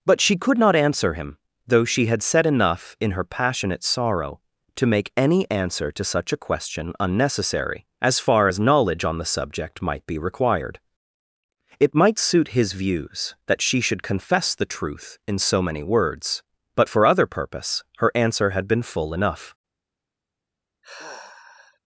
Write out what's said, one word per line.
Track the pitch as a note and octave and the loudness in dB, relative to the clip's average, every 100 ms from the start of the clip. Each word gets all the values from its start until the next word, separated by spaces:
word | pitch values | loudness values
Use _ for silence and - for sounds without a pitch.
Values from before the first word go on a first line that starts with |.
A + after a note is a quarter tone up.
But | - F#3 | 4 4
she | - | 4
could | F#3+ B3 A#3+ | 2 2 4
not | A3 | 6
answer | E3 D3 C#3 F#2 | 6 4 2 -2
him, | D2+ C#2+ C#2+ _ _ - | -2 -8 -12 _ _ 2
though | A#2+ | 2
she | A#2 - A#2 | 4 0 2
had | A2+ | 0
said | - D#3+ | 2 2
enough | D#3+ C3+ F#2+ E2+ - - | 2 2 2 0 -8 -6
in | A2 | -4
her | F#2 | -2
passionate | F2+ - B2+ B2+ G2 F2 | -6 -2 -2 -2 -4 -4
sorrow | - - A#2+ F#2 C#2+ C#2 _ _ _ | -4 -2 0 -2 -4 -10 _ _ _
to | - B2 | -2 2
make | G#2 - | 2 0
any | - C3+ F3+ - | 0 2 2 2
answer | G#2 F2+ - D2+ | -2 -2 -4 -6
to | - | -4
such | G2 F2+ - | -4 -4 -4
a | - | -8
question | - D#2+ - - D#2+ - | -4 -4 -4 -8 -8 -4
unnecessary, | F#2 G2 C#3 - - D#2+ C2+ - _ _ | -2 0 0 -2 -2 -2 -4 -8 _ _
as | B2 B2+ | 0 0
far | - A2+ | 2 4
as | G2 F#2 | 4 4
knowledge | A2+ D3 G2+ E2 | 2 4 2 0
on | F2+ E2 | -2 -4
the | |
subject | E2+ - C#2 D#2+ D#2 - | -4 -4 -6 -8 -10 -6
might | F2 D2 | -6 -6
be | - D#2+ | -6 -6
required. | F2 - B2+ F#2 B1+ - _ _ _ _ _ _ _ _ _ _ | -6 -2 0 0 -2 -12 _ _ _ _ _ _ _ _ _ _
It | C#3+ | 0
might | D3+ G3 A3 | 4 2 2
suit | - F3 - | 2 2 2
his | B2 G#2 | 0 0
views | F#2 F#2+ F2 C#2+ - - - - | 0 -2 -2 -4 -10 -12 -12 -4
that | G2+ | -2
she | - C3 | 0 0
should | - G2 | 0 -4
confess | - G2 - - - | -2 -6 0 -2 -2
the | - | -4
truth | G2+ - D#2+ C#2+ - - - | -6 -4 -8 -8 -16 -14 -6
in | G2 | -4
so | - G2 | 0 0
many | F2+ D2+ | 0 -4
words, | D2+ A2+ E2 C#2+ - - _ _ _ | 0 0 0 -4 -8 -10 _ _ _
but | - - | 0 2
for | A2 | 4
other | A2+ F#3 B2 | 4 4 0
purpose | - C#2 C#2+ - - - - | -2 -8 -8 -8 -8 -10 0
her | A2+ | 0
answer | A#2+ A2+ - G2+ | 2 0 2 0
had | F#2+ G2 | 0 0
been | A2+ | -2
full | A#2+ F2+ D#2 | -2 -6 -4
enough. | E2 G2+ D#2 - _ _ _ _ _ _ _ _ _ _ _ _ _ - - - - - - - - _ _ _ | 0 -2 -2 -14 _ _ _ _ _ _ _ _ _ _ _ _ _ -20 -18 -18 -18 -20 -20 -20 -20 _ _ _